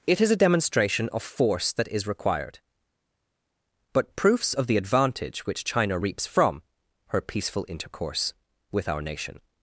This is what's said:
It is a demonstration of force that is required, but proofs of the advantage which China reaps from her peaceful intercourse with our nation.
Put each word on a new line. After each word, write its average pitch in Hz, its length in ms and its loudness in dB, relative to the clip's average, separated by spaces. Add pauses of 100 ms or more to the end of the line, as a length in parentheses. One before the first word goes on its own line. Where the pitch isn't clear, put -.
It 180 120 2
is 214 120 4
a 226 40 6
demonstration 160 720 2
of 117 120 -4
force 101 520 0
that 113 140 -2
is 101 200 -4
required, 87 520 -4 (1300)
but - 240 0
proofs 226 360 2
of 135 140 0
the 117 120 2
advantage 127 680 0
which - 180 -6
China 101 360 0
reaps 95 280 -2
from 107 380 2 (440)
her 98 140 0
peaceful - 460 -4
intercourse - 680 -6 (380)
with 101 160 -2
our 76 140 -2
nation. 76 400 -8 (220)